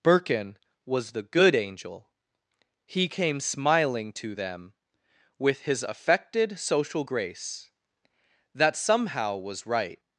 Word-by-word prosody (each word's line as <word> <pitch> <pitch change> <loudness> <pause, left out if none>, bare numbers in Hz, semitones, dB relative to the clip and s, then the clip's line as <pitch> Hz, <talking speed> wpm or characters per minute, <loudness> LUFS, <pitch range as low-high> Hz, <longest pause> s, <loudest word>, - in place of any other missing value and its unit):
Birkin 140 - +3 0.3
was 130 -3 -3
the 110 -1 -6
good 175 - +6
angel. 95 -3 -4 0.8
He 185 -1 +1
came 160 -6 -1
smiling 135 -7 +2
to 110 0 -8
them 95 -1 -8 0.7
with 140 0 +2
his 140 -5 -1
affected 205 - +1
social 150 -1 -1
grace, 135 -3 -6 0.8
that 155 +3 +4
somehow 215 - +1
was 95 0 -10
right. 115 0 -2
135 Hz, 110 wpm, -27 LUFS, 105-165 Hz, 0.8 s, good